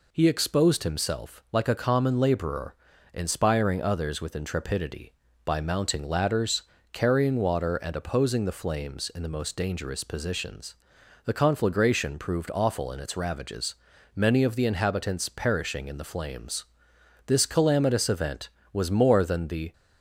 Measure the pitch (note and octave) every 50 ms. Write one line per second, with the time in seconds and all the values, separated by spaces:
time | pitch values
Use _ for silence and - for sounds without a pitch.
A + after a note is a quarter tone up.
0 | _ _ _ - D#3+ E3 D#3 - - - - C#3+ D#3 F3 D#3+ - - E2 D#2 D2
1 | - - D#2+ B1 A1+ - - - _ _ - A2+ A2+ - A#2 - - B2 B2 B2+
2 | C3 C3 B2+ B2 C3 C3+ C3 A2 - D#2 C#2 C#2 C2 - _ _ _ _ _ _
3 | _ _ - - F2 E2+ - - A2 G#2+ A2+ A2+ A2 G2 F2+ F2+ - G2 G#2 E2+
4 | D#2 D2 D2+ - E2 D#2 - - D2+ - - E2 - - G#2 F#2+ E2+ C#2+ - -
5 | - - _ _ _ _ _ _ _ - D#2 D#2 D#2 D#2+ F2+ G2 G2 - - D2+
6 | C#2+ D2 D#2+ F2 F#2+ G2+ A2+ A2+ A2+ A2 - - - _ _ _ _ _ - -
7 | A#2 A#2+ B2+ C3+ C#3 C#3 C3+ A#2+ G2+ F2+ F2 E2+ E2+ E2+ E2+ - - E2+ D#2+ D#2
8 | - - - B2 C#3 B2+ B2 A#2+ G#2 F#2 - - - F2 D#2 D2 C#2+ C#2+ C2+ C2+
9 | - - - F2 E2 D#2+ D#2 D2+ D2 - - - F#2 F#2+ F#2 E2 - C2 C2+ -
10 | - - - D2+ D2 F2+ F2+ - - - G1+ G#1 - - - _ _ _ _ _
11 | - - - - _ - A2+ - D3 D3+ D3+ - A#2 G2 E2+ G2+ A2 A#2+ A#2+ -
12 | - C#2 C#2+ D2 - - F2 E2+ E2 - - G2 A2 - - - D2 B1 B1+ C2+
13 | C#2+ - - F2+ F2 F2 D#2+ C#2 C#2 - G#1 A1+ - - - _ _ _ _ -
14 | - _ _ G2 G#2 A2 A#2+ C3 C3 B2+ A2+ A#2+ B2 A2+ G#2 E2+ A2 G2+ F#2+ G2
15 | - G2+ F#2 F2+ - - _ - - B2 G#2+ E2 D2+ - - C#2+ C2+ C#2 C#2+ C#2+
16 | D2 - - F2+ D#2 C#2+ C2 A#1+ A1+ - - - - _ _ _ _ _ _ _
17 | _ _ _ _ _ - C3 C3+ - - - E3 D#3 D#3 D3 C#3+ C#3 C3+ A#2+ A2
18 | - - G#2 E2+ E2 D2 C2 - - - _ _ _ _ - G2+ F#2+ E2+ G2 G#2+
19 | B2+ C3 A#2+ G2 F2+ E2+ F2+ E2+ E2 D#2 E2+ D#2+ D#2+ D#2+ _ _ _ _ _ _